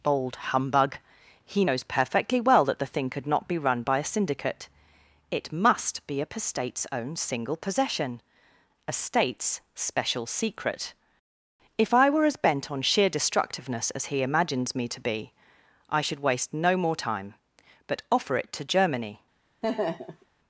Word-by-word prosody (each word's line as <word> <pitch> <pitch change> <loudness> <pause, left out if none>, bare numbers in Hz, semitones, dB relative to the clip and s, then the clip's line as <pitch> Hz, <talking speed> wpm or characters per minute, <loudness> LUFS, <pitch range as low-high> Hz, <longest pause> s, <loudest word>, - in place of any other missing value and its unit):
Bold 135 -3 +1
humbug! 135 +1 +2 0.5
He 200 -1 +1
knows 130 -9 +1
perfectly 235 - +1
well 255 -1 +7
that - - -1
the 140 - -2
thing 135 -2 -3
could 140 +2 -8
not 150 0 +1
be 175 -2 -1
run 130 -5 +1
by 135 +2 +2
a 150 - -4
syndicate! 195 - -2 0.6
It - - -4
must 210 +10 +3
be 140 -1 -3
a 155 +9 -6
State's 125 - -3
own 125 +8 -5
single 130 +1 -2
possession 165 - -1 0.7
a - - -3
State's - - 0
special 120 -2 -1
secret. 220 - -3 0.8
If 220 +1 +2
I 260 +3 +9
were 310 +2 +4
as 300 -3 +3
bent 145 -2 +1
on 140 -2 -4
sheer 195 +9 +5
destructiveness 130 -4 0
as 135 - -4
he 140 -2 -1
imagines 135 -3 +1
me 120 -2 -3
to - - -6
be, 110 0 -4 0.6
I 155 - +3
should 150 0 -3
waste 130 0 0
no 175 +4 +4
more 165 -3 +1
time, 110 -6 -5 0.5
but - - -3
offer - - +2
it - - -2
to 145 - -6
Germany. 125 - +1
140 Hz, 155 wpm, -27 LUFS, 130-180 Hz, 0.8 s, I